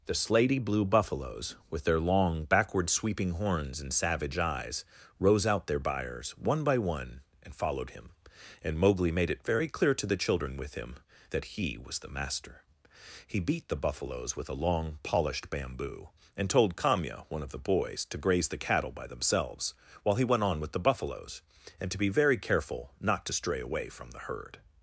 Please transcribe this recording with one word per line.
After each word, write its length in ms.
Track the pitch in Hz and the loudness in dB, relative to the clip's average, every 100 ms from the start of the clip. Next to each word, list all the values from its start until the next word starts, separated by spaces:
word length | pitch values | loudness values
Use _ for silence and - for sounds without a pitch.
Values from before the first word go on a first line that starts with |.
| - | -4
The 60 | |
slaty 460 | 90 - 113 127 - | -4 4 4 6 2
blue 240 | 104 104 | 0 0
buffaloes, 720 | 101 110 120 71 65 53 - - - | 4 4 4 -4 -6 -8 -10 -12 -8
with 140 | 76 | -2
their 160 | 85 80 | 2 2
long, 460 | 82 95 92 80 | 4 4 4 0
backward 440 | 76 95 113 98 85 | 2 2 4 0 0
sweeping 420 | - 113 101 92 | 0 0 -2 -2
horns 480 | 85 104 85 71 67 | 0 0 0 -2 -8
and 140 | 67 | -4
savage 460 | - 85 80 73 85 | -2 0 -2 -2 -2
eyes, 440 | 85 67 58 - - - - _ | -2 -2 -6 -8 -10 -20 -20 _
rose 260 | 95 104 | 6 6
out 220 | 107 104 - | 4 0 2
their 100 | 73 | 0
byres, 540 | 69 67 64 60 58 | 0 -2 -4 -8 -10
one 320 | - 107 151 | -4 0 2
by 160 | 147 131 | 2 2
one, 420 | 95 73 62 62 - _ | 2 -2 -6 -12 -18 _
and 100 | - | -18
followed 380 | - 76 69 62 | -4 -2 -2 -6
him, 220 | 57 57 - - - - - | -10 -20 -20 -20 -20 -20 -8
and 160 | 80 80 | -4 4
Mowgli 320 | 98 95 87 | 6 6 2
made 180 | 85 85 | 2 0
it 160 | - | 0
very 220 | - 113 160 | 0 0 0
clear 260 | - 156 | 2 2
to 140 | 131 101 | 2 0
the 100 | 101 | 0
children 400 | - 90 71 67 | 2 0 0 -6
with 160 | 67 | -8
him 220 | - 58 64 _ - - | -8 -10 -14 _ -20 -6
that 280 | 71 - - | -6 -6 -4
he 180 | 87 57 | -4 -6
was 220 | 58 - | -10 -10
the 100 | - | -8
master. 540 | 69 67 - - - _ _ _ - - - - | -8 -6 -6 -10 -20 _ _ _ -20 -20 -20 -6
He 140 | 104 | -2
beat 260 | 85 165 - | 0 -2 -2
the 80 | |
buffaloes 640 | 73 73 - 67 64 62 - | 0 0 -2 -6 -6 -6 -6
with 120 | 69 | -4
a 120 | 67 | 0
long, 380 | 85 82 80 80 | 2 2 0 -6
polished 460 | - 95 73 - - | 0 2 2 -2 -6
bamboo, 640 | 73 65 64 71 50 - _ - - | -6 -6 -6 -6 -8 -16 _ -16 -4
and 120 | 98 | 4
told 280 | 135 104 - | 6 6 4
Kamya, 480 | 147 104 73 - - | 2 2 0 -8 -8
one 160 | 78 | -6
of 80 | 69 | -6
the 80 | 69 | -6
boys, 460 | 67 92 58 - | 2 2 2 -6
to 120 | - 76 | -8 -2
graze 300 | 95 90 85 | 2 2 0
the 100 | 71 | -4
cattle 340 | - 92 71 | 0 0 0
by 140 | 64 | -8
themselves, 680 | 65 58 - 98 65 - - - - - | -12 -4 0 0 0 -6 -8 -8 -20 -4
while 120 | 104 | 0
he 100 | 101 | 2
went 180 | 123 120 | 4 4
on 180 | 101 78 | 4 0
with 100 | 78 | -2
the 80 | 92 | 2
buffaloes, 640 | 92 131 71 53 50 - _ _ - - | 2 2 -4 -6 -10 -14 _ _ -20 -8
and 100 | 92 | -6
to 60 | 95 | 0
be 100 | 101 | 2
very 300 | 113 147 117 | 4 4 2
careful 560 | - 90 - 62 62 - | 2 0 0 -8 -8 -4
not 240 | 104 95 | -2 0
to 80 | - | -2
stray 260 | - - 69 | -4 -2 -2
away 300 | 60 76 55 | -2 -4 -6
from 220 | - 62 | -12 -16
the 80 | - | -12
herd. 420 | - 53 50 - - _ | -8 -8 -10 -18 -20 _